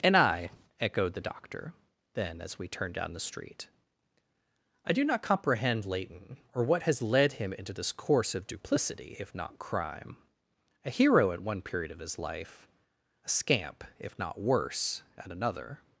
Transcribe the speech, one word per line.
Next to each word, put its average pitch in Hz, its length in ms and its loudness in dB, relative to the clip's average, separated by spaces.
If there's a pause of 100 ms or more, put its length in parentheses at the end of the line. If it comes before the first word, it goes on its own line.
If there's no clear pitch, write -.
"And 190 140 8
I," 87 320 6 (300)
echoed 98 340 2
the 98 80 -6
doctor; - 540 -8 (400)
then 85 260 -4
as 87 160 -8
we 92 100 -6
turned 90 280 -4
down 85 180 -4
the 85 60 -10
street; - 500 -10 (1120)
"I - 100 0
do 247 100 4
not 285 180 2
comprehend 117 640 2
Leighton 92 520 -6 (180)
or 123 80 2
what 165 200 2
has 143 200 2
led 131 300 4
him 95 200 -4
into 98 180 -8
this 90 200 -4
course - 420 2
of 104 140 -4
duplicity - 720 -4
if - 160 -10
not - 240 -8
crime. - 580 -6 (680)
A 139 40 -4
hero 180 420 6
at 87 100 -4
one 101 200 -2
period 82 300 -2
of 78 80 -12
his 82 180 -8
life; 82 500 -8 (560)
a - 60 -8
scamp, - 540 -2 (160)
if - 180 -10
not 90 240 -4
worse, 101 600 0 (160)
at 90 120 -10
another! 90 520 -4 (160)